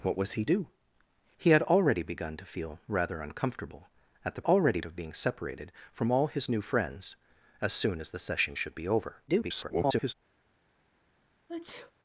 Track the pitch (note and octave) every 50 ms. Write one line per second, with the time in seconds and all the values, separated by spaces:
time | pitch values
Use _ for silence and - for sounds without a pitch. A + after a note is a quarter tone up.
0 | - F#2 E2+ F#2 G2 - - A2 A2 B2+ E3+ G#3+ D#3+ - _ _ _ _ _ _
1 | _ _ _ _ _ _ _ _ - E3+ D#3 D3+ - - E3 G3 F#3+ D3 A2 E2+
2 | D#2+ E2+ E2+ D2 E2+ D#2 D#2+ D#2 F#2+ - - F#2 D#2+ D#2+ D#2 D#2+ _ - G#2 F#2
3 | F2 E2+ F2 D#2+ D2+ D2 - - - B2+ A#2+ - F2+ D2+ D#2 C#2+ - _ _ _
4 | _ _ _ _ - - - - - - F3+ G3+ F3 C3+ - F2 E2 E2+ F2 F2+
5 | E2 D#2 D#2 - - B2+ - - F2 C#2 C2 - - - _ - - - _ -
6 | A#2+ A#2 B2 C3 D3 D3+ - C#3+ - - A#2+ G#2+ G2+ - - A#2+ F#2 C#2 C2+ F#2
7 | - - - _ _ _ _ _ _ _ _ _ G#2+ G2+ - - - A2 F2+ D#2+
8 | D#2+ - - - - - F2 - - - D2 - - - - - D#2+ F#2 A2 A2
9 | - - - - _ - D#3 A3+ A3+ - - - - - - E3 - C#3 - A2+
10 | - C3 - _ _ _ _ _ _ _ _ _ _ _ _ _ _ _ _ _
11 | _ _ _ _ _ _ _ _ _ _ E4+ E4 E4 - - - - - _ _